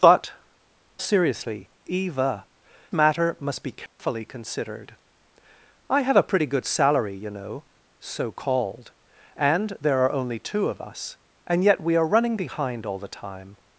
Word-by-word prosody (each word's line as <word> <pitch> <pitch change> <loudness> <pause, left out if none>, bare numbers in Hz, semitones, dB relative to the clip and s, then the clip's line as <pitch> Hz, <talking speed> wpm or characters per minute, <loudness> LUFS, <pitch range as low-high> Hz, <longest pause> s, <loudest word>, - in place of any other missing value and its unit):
But, - - +9 0.7
seriously, 120 - 0 0.2
Eva, 135 - -1 0.5
matter 155 +2 +4
must 140 -2 -4
be - - -6
carefully 110 -1 -6
considered. 115 -2 -8 1.0
I 280 +1 +4
have 270 +1 +4
a - - +9
pretty 185 -7 +1
good 135 -1 -2
salary, 135 -9 +3
you 105 +2 -8
know, 100 -1 -9 0.3
so - - -5
called, - - -3 0.4
and 175 +9 +2
there 140 -3 +3
are 130 - +4
only 125 -5 -3
two 210 -1 -1
of - - -5
us, - - -8 0.3
and 175 +1 +2
yet 200 0 +6
we 165 +1 +2
are 165 -1 +4
running 225 +5 +3
behind 125 - -4
all 100 -2 -4
the 100 +1 -10
time. 95 +1 -12
140 Hz, 150 wpm, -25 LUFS, 115-180 Hz, 1.0 s, But